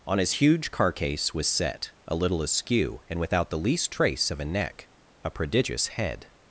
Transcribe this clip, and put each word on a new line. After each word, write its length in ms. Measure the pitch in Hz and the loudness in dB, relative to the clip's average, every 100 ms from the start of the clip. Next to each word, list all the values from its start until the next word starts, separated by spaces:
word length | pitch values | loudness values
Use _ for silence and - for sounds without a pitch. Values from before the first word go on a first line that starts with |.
| - | 0
On 100 | 98 | 0
his 160 | 90 | 2
huge 380 | - 147 165 151 | 4 4 4 0
carcase 640 | - 92 - 73 73 - | 2 2 2 -2 -2 -2
was 140 | 80 - | -2 -2
set, 440 | - 82 - - - - | 0 -2 -4 -12 -12 -4
a 80 | |
little 260 | 82 90 85 | 0 2 2
askew, 600 | 76 - - 120 67 55 - | 0 -2 2 2 2 -4 -6
and 120 | 85 | -4
without 320 | 82 90 85 | 2 2 2
the 80 | 80 | 0
least 320 | 95 165 - | 0 0 -2
trace 400 | - 143 67 - | 0 0 2 -4
of 80 | 71 | -2
a 60 | |
neck, 440 | 147 190 180 - - _ _ _ | -2 -2 -2 -6 -20 _ _ _
a 60 | 87 | -8
prodigious 580 | - 78 110 131 58 - | -4 0 2 0 -2 -4
head. 440 | - 92 57 - - - | -2 -4 -4 -14 -20 -20